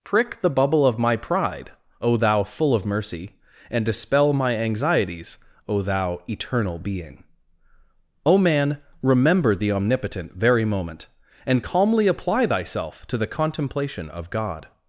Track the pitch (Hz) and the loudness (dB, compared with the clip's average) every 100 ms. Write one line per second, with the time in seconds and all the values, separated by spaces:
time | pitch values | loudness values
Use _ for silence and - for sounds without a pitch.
0 | - 208 240 - 180 135 139 156 135 110 | 0 -2 -2 -2 0 2 2 4 4 2
1 | 117 117 - 185 120 71 64 - _ _ | 0 0 0 -2 -2 -6 -14 -20 _ _
2 | 120 120 110 107 98 - 151 113 98 101 | 0 2 4 2 0 -2 0 0 0 -4
3 | 104 82 95 _ _ - - 120 110 107 | -4 -8 -12 _ _ -20 -6 -2 0 0
4 | - 143 147 139 127 113 113 107 147 156 | 2 2 4 2 0 0 -2 -2 0 0
5 | 92 85 82 - - _ - 104 98 95 | 0 -6 -12 -16 -20 _ -4 -2 0 -2
6 | 92 87 - 107 - 123 98 85 95 95 | -2 -4 -8 -8 -4 -2 -2 -4 -6 -6
7 | 80 65 - _ _ _ _ - _ _ | -8 -18 -20 _ _ _ _ -20 _ _
8 | _ _ 147 196 185 147 143 147 - - | _ _ 2 4 4 2 0 -2 -10 -2
9 | 131 127 143 190 139 95 104 98 101 127 | 2 4 6 4 4 2 0 0 0 0
10 | 101 95 85 92 117 120 110 101 85 80 | -2 -8 -10 0 2 2 2 -2 -4 -10
11 | - _ _ _ - 127 - 180 208 226 | -16 _ _ _ -2 -2 0 2 2 4
12 | 202 - - 226 240 101 87 101 82 - | 2 0 -2 0 0 0 -2 -4 -6 -10
13 | - 117 107 - 156 151 139 143 143 - | -6 -4 -2 -2 -2 -2 -4 -4 -6 -6
14 | 78 82 85 110 107 80 - _ | -10 -10 -6 -6 -4 -8 -14 _